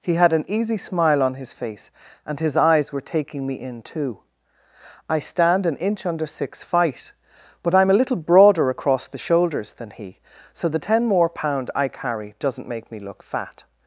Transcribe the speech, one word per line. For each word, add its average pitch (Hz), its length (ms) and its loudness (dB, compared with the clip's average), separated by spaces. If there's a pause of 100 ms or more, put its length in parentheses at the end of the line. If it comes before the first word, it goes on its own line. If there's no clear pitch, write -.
He 170 140 -2
had 170 180 6
an 160 140 0
easy 220 300 -2
smile 165 440 2
on 131 140 0
his 131 180 -10
face, - 380 -10 (340)
and 147 140 -6
his 156 180 0
eyes 156 340 4
were 139 100 -4
taking 143 440 -4
me 135 140 -6
in, 120 240 -10
too. 135 360 -6 (880)
I 156 120 0
stand 175 460 2
an 156 120 0
inch 202 280 -4
under 165 200 -4
six - 380 -8
fight, 175 500 -2 (500)
but 170 120 2
I'm 190 160 4
a 190 40 6
little 247 220 2
broader 170 540 6
across 131 380 -2
the 135 100 -12
shoulders 165 560 0
than 110 160 -12
he, 98 300 -14 (340)
so - 140 -4
the 151 120 -2
ten 226 280 0
more 180 240 2
pound 139 440 -4
I 139 140 0
carry 110 500 -6
doesn't 131 300 -4
make 117 240 -8
me 110 80 -10
look 98 240 -12
fat. - 400 -8 (220)